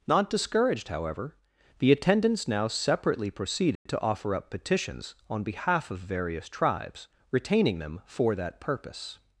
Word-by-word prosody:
Not 200 0 +4
discouraged, 215 - +2
however, 80 0 -6 0.4
the 130 - +7
attendants 200 +9 +4
now 110 -2 +1
separately 105 -2 +1
proceeded - - -1
to - - -2
offer 105 -2 -1
up - - -7
petitions 185 - -3
on 110 -1 -3
behalf 160 - 0
of 95 - -7
various 90 -3 -5
tribes, - - -2 0.2
retaining 130 - +3
them 80 +3 -9
for 115 -2 +1
that 90 -3 -7
purpose. - - -6
110 Hz, 140 wpm, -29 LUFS, -, 0.4 s, the